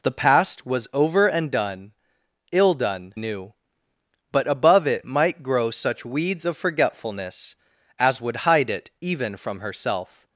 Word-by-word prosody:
The - - +1
past - - +4
was 125 -2 -3
over 160 +8 +4
and 165 -6 -1
done, 100 0 -4 0.6
ill 190 +1 +5
done, 95 - -4
knew, 105 -2 -7 0.8
but 140 - +1
above 155 +7 +5
it - - -1
might 155 +4 0
grow 125 -3 0
such 120 +1 -1
weeds 165 +7 -3
of 175 -2 -2
forgetfulness 110 - -2 0.4
as 130 0 +3
would 120 0 -5
hide 160 -6 +3
it - - -6
even 130 - -4
from 100 0 -9
herself. 100 -3 -4
130 Hz, 145 wpm, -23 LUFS, 110-165 Hz, 0.8 s, ill